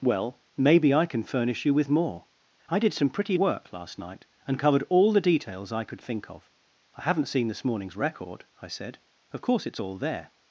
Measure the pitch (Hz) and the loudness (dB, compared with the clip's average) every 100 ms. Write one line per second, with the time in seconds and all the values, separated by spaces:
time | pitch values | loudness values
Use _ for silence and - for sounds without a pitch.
0 | 127 98 113 - _ - 135 165 143 139 | 2 2 -2 -6 _ 2 6 6 6 4
1 | 170 - 110 131 120 117 151 143 139 151 | 2 -4 -2 -2 0 0 0 2 2 0
2 | 165 87 _ _ _ _ - 185 214 - | 0 -6 _ _ _ _ -4 0 0 2
3 | 139 - 208 180 185 - - 90 87 - | 0 0 0 2 2 0 -8 -14 -12 -12
4 | 90 95 - _ - 135 147 139 139 180 | -12 -14 -18 _ -6 2 4 4 4 4
5 | 208 208 180 160 - 92 98 113 110 107 | 6 4 2 0 -2 -10 -6 -6 -6 -12
6 | - 110 - 82 _ _ _ _ _ - | -8 -8 -8 -16 _ _ _ _ _ -8
7 | 147 170 135 135 117 104 127 110 95 95 | -2 -2 0 0 0 -2 -2 -2 -6 -4
8 | 147 - 90 90 - _ 92 - 101 - | -6 -6 -12 -12 -18 _ -16 -12 -12 -14
9 | _ _ _ 123 - 247 - - 98 95 | _ _ _ -6 0 0 -2 -6 -8 -4
10 | 143 104 78 _ _ | -4 -6 -8 _ _